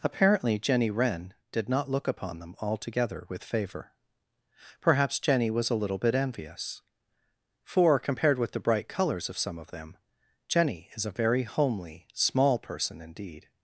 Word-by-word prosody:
Apparently, 190 - +4
Jenny 120 +1 +2
Wren 105 -5 -1 0.2
did 115 -1 -3
not 135 +2 0
look 135 +1 -2
upon 90 -10 -4
them 85 +1 -14
altogether 110 +3 -3
with 90 - -8
favor. 105 -5 -5 0.9
Perhaps 140 0 +3
Jenny 125 -7 +2
was 115 +1 0
a 120 - +1
little 100 -3 -2
bit 115 +4 +2
envious, 130 - -4 0.8
for 165 -6 +5
compared 140 +1 +2
with 120 -4 -1
the - - -4
bright - - +1
colors - - -1
of - - -10
some 85 - -2
of 80 - -15
them 80 -1 -12 0.5
Jenny 150 - +1
is 110 - -2
a 105 - -4
very 115 +6 +1
homely 100 - -2
small 135 -2 +4
person 85 - -4
indeed. 80 0 -13
115 Hz, 160 wpm, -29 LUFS, 95-130 Hz, 0.9 s, for